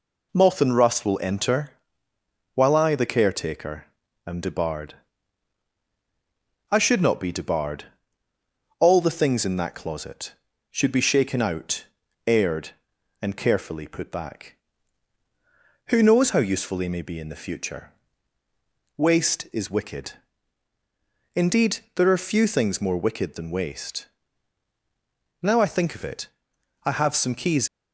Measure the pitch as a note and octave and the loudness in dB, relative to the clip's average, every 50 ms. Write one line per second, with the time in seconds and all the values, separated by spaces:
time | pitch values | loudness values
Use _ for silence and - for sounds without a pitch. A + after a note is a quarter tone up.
0 | _ _ _ _ _ _ - F3+ F#3+ F#3 F#3 - D3 B2+ B2 A#2+ B2 A#2 - - | _ _ _ _ _ _ 4 6 6 6 6 4 2 2 6 6 6 6 4 0
1 | - G#2 G2 F#2+ - F#2 G2 G2+ - - B2 C#3+ D3 - _ _ _ _ _ _ | 0 0 0 0 0 -4 -2 -2 0 0 0 -2 -2 -8 _ _ _ _ _ _
2 | _ _ _ _ _ _ _ _ _ _ _ B2+ C3 C3+ D3+ D#3 D#3+ D#3+ D3+ B2+ | _ _ _ _ _ _ _ _ _ _ _ 2 4 4 4 4 2 2 2 0
3 | B2 - - A#2+ G#2+ G2 - - - D#2+ D2+ - - D2+ D2+ D2 - _ _ _ | 0 0 2 2 2 2 2 -2 -6 -6 -8 -6 -10 -10 -10 -10 -14 _ _ _
4 | _ _ _ _ _ E2+ E2+ F2 - F#2 D2+ F2 E2 E2 D#2 D2+ D2+ C#2+ - _ | _ _ _ _ _ -8 -8 -6 -6 -6 -4 -2 -4 -2 -4 -6 -10 -14 -18 _
5 | _ _ _ _ _ _ _ _ _ _ _ _ _ _ _ _ _ _ _ _ | _ _ _ _ _ _ _ _ _ _ _ _ _ _ _ _ _ _ _ _
6 | _ _ _ _ _ _ _ _ _ _ _ _ _ _ G3+ G#3+ - - B3 G3 | _ _ _ _ _ _ _ _ _ _ _ _ _ _ 2 2 4 2 2 4
7 | F3 B2 - - - F2+ E2+ - D#2+ - E2+ D#2+ D2+ D2 D2 C#2+ - - _ _ | 4 2 2 0 -2 -6 -6 -6 -4 -2 -2 -2 -2 -4 -6 -10 -12 -20 _ _
8 | _ _ _ _ _ _ _ _ _ _ _ _ _ _ _ _ E3 F3 F#3 F#3 | _ _ _ _ _ _ _ _ _ _ _ _ _ _ _ _ 4 6 6 6
9 | E3 E3+ - - E3+ C#3 B2+ A2+ - G2 F#2 F2+ F2 D2+ - - - E2 D#2 D2 | 4 2 0 2 0 0 2 0 0 -2 -2 -2 -4 -4 -8 -10 -10 -8 -8 -8
10 | - C#2+ - _ - - _ _ _ _ _ _ _ _ _ - - B2+ A#2+ C3 | -10 -14 -14 _ -14 -16 _ _ _ _ _ _ _ _ _ -2 -2 0 0 0
11 | - - - C#3 C3+ C3+ - B2 A#2 G2 E2 D#2+ - - - - - _ _ _ | 0 2 2 2 2 2 0 0 0 0 -2 -4 -6 -8 -8 -8 -8 _ _ _
12 | _ _ _ _ _ A#2 A#2 A2 G2+ F2 D#2+ D#2+ - - _ _ _ _ _ _ | _ _ _ _ _ 2 2 4 4 2 0 -4 -6 -12 _ _ _ _ _ _
13 | _ _ _ _ - G2+ G2 - - B2 A2 F#2+ - - E2 D#2+ D#2 D2 - - | _ _ _ _ -6 -6 -6 -2 0 2 2 2 -2 -8 -10 -12 -12 -12 -10 -10
14 | F2 - - E2+ D#2+ D2 - _ - - _ _ _ _ _ _ _ _ _ _ | -10 -8 -8 -8 -8 -10 -14 _ -20 -20 _ _ _ _ _ _ _ _ _ _
15 | _ _ _ _ _ _ _ _ _ _ _ _ _ _ _ _ _ - B3 A3+ | _ _ _ _ _ _ _ _ _ _ _ _ _ _ _ _ _ 0 2 4
16 | A3 A3 A3 A#3+ C4 - - E3+ A#2 F#2+ F#2+ F2+ - - G2 F#2 F#2 F2 F2 F2 | 6 6 6 4 4 2 2 0 0 0 -2 -2 -2 -4 -4 -4 -4 -4 -4 -6
17 | E2 - E2+ D#2+ D#2 D#2 D2+ - - - E2+ - - - C#2 - - - _ _ | -6 -8 -8 -8 -8 -10 -12 -12 -8 -10 -8 -8 -8 -10 -12 -12 -14 -18 _ _
18 | _ _ _ _ _ _ _ _ _ _ _ _ _ _ _ _ _ _ _ - | _ _ _ _ _ _ _ _ _ _ _ _ _ _ _ _ _ _ _ 0
19 | B2+ E3 E3 E3 - - - - - - - A2 F#2+ - F#2+ G#2 - - - C#2 | 2 4 4 4 2 0 -2 -4 -6 -6 -4 -6 -4 -2 -4 -4 -4 -4 -12 -10
20 | C2+ - - _ _ _ _ _ _ _ _ _ _ _ _ _ _ _ _ _ | -10 -12 -16 _ _ _ _ _ _ _ _ _ _ _ _ _ _ _ _ _
21 | _ _ _ _ _ _ _ F3+ F3 F3 F3 A3+ A#3 G#3+ - - _ _ _ - | _ _ _ _ _ _ _ 0 0 2 2 2 2 2 0 -6 _ _ _ 2
22 | F3+ F#3 F#3 F3+ - - - G#3+ A3+ G3+ - C#3+ A2+ G2+ F#2 - G2+ F#2+ F2+ F2 | 2 4 2 2 0 -2 0 2 2 2 2 0 0 0 -2 -2 -2 -2 -2 0
23 | E2+ A2+ - - G2 D#2+ - - E2 D#2+ E2+ F#2+ F2+ D2 C#2 - - - - - | 0 -2 -2 -2 -6 -6 -6 -10 -10 -6 -4 -4 -4 -4 -8 -10 -14 -12 -12 -14
24 | - _ _ _ _ _ _ _ _ _ _ _ _ _ _ _ _ _ _ _ | -14 _ _ _ _ _ _ _ _ _ _ _ _ _ _ _ _ _ _ _
25 | _ _ _ _ _ _ _ _ - F#3+ A3+ A#3+ G#3 D#3+ - - F3 D#3+ - - | _ _ _ _ _ _ _ _ -2 2 2 2 2 2 0 -2 -2 -2 -4 -8
26 | - C#2+ - - - _ _ _ _ _ _ _ _ _ _ _ _ C#3+ C3 - | -10 -10 -10 -10 -14 _ _ _ _ _ _ _ _ _ _ _ _ -4 -2 0
27 | D3+ D3 - - - B2+ A#2+ - - F3+ E3 C#3 - - _ _ _ _ | 0 0 0 0 0 -2 -4 -2 -2 0 0 0 0 -2 _ _ _ _